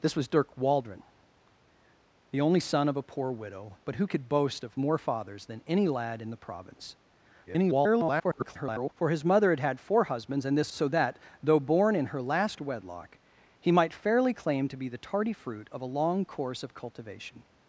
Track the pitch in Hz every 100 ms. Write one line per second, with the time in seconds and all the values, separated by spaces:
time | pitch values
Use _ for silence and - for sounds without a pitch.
0 | 160 - 131 160 135 - 131 143 117 92
1 | - _ _ _ _ _ _ _ _ _
2 | _ _ _ 139 147 180 - 151 147 139
3 | - - 131 120 104 95 104 92 - 120
4 | 196 170 123 147 143 - 117 - 139 156
5 | - 113 98 101 - 110 - 180 190 131
6 | 117 117 113 113 - 90 92 - - -
7 | _ _ _ - - 165 190 135 147 233
8 | 220 151 185 - - - 135 135 131 _
9 | 160 160 160 202 202 151 139 131 - 214
10 | 208 123 113 139 135 143 147 - 151 160
11 | 127 - - - 139 156 139 165 208 202
12 | 127 143 127 165 208 - 143 120 92 87
13 | 82 - _ _ _ _ 175 175 165 -
14 | 208 240 254 - 165 139 135 131 131 120
15 | - 202 220 214 - 107 107 127 127 139
16 | 160 190 185 - 127 127 127 - 120 -
17 | 113 101 - 117 - _